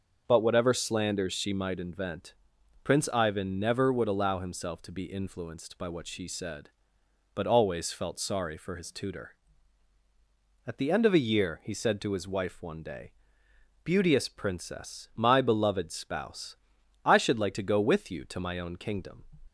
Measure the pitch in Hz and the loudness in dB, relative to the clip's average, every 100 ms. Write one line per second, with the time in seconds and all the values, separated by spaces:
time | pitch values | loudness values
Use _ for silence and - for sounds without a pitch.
0 | _ _ - 120 110 117 123 120 - 110 | _ _ 4 4 6 4 4 2 0 0
1 | 107 101 92 - 101 98 95 92 87 85 | 0 0 -2 -4 -4 -4 -4 -4 -8 -6
2 | 92 80 - _ _ _ _ _ - 143 | -6 -6 -14 _ _ _ _ _ 2 2
3 | - 120 110 101 95 95 107 123 131 123 | 2 2 2 2 -4 -2 0 2 2 2
4 | 107 98 98 95 92 87 87 82 - 90 | 0 0 0 -2 -6 -8 -8 -10 -10 -10
5 | 90 98 95 - 85 80 - - 90 82 | -8 -6 -6 -8 -10 -12 -16 -10 -8 -8
6 | 80 - 90 - 87 76 - _ _ _ | -10 -12 -10 -8 -8 -10 -14 _ _ _
7 | _ _ _ - 95 120 101 85 82 - | _ _ _ -4 4 4 4 0 -6 -6
8 | 90 - - 98 85 78 - 85 87 - | -8 -6 -4 -2 -4 -8 -10 -10 -12 -8
9 | 98 82 - _ _ _ _ _ _ _ | -8 -8 -14 _ _ _ _ _ _ _
10 | _ _ _ _ _ _ - - 139 202 | _ _ _ _ _ _ -14 -4 0 4
11 | 226 175 117 107 90 78 - 104 117 104 | 6 6 6 4 4 -2 -8 -2 0 0
12 | 107 98 95 95 90 - 87 80 76 64 | -2 -2 -2 -2 -2 -6 -12 -10 -10 -12
13 | 62 _ _ _ _ _ _ _ - 190 | -14 _ _ _ _ _ _ _ 0 2
14 | 185 127 - - 104 90 - - - - | 4 4 2 -4 -4 -4 -8 -12 -12 -16
15 | - - 117 135 123 110 107 95 85 - | -14 0 4 6 4 4 2 0 -6 -10
16 | - 82 62 - - - _ _ _ _ | -8 -8 -8 -12 -14 -16 _ _ _ _
17 | 139 208 - 120 101 - 98 104 107 202 | 4 4 4 0 0 -2 0 2 4 2
18 | - 80 64 - 90 87 87 87 - 101 | 0 -10 -8 -6 -6 -6 -6 -8 -6 -6
19 | - - - - - | -8 -16 -20 -20 -20